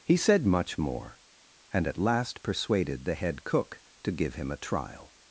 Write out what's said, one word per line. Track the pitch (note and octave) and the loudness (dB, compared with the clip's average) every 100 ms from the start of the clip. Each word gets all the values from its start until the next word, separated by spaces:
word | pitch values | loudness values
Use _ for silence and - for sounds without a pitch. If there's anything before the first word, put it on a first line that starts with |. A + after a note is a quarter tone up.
He | - F3 | 4 4
said | - G#3 | 6 6
much | A2+ F2+ E2+ - | 6 4 2 -2
more, | D2 A#1+ A1+ - _ _ _ _ - | -2 -2 -8 -18 _ _ _ _ -4
and | G2 D#2 | -2 -2
at | D#2+ | 0
last | G#2 A#2 B2 - | 0 0 -2 -6
persuaded | - F#2 - G#2 D2+ C2+ | -4 -4 0 0 0 -4
the | C2 | -4
head | D#2+ F2 D2 | -2 -2 -4
cook | - D#3 - - - - | -2 -2 -2 -14 -20 -8
to | - | -6
give | E2 D2+ | -2 -2
him | D2+ C#2 | -2 -6
a | C#2+ | -6
trial. | - D#2+ A1 - - - - | -4 -4 -4 -12 -20 -20 -20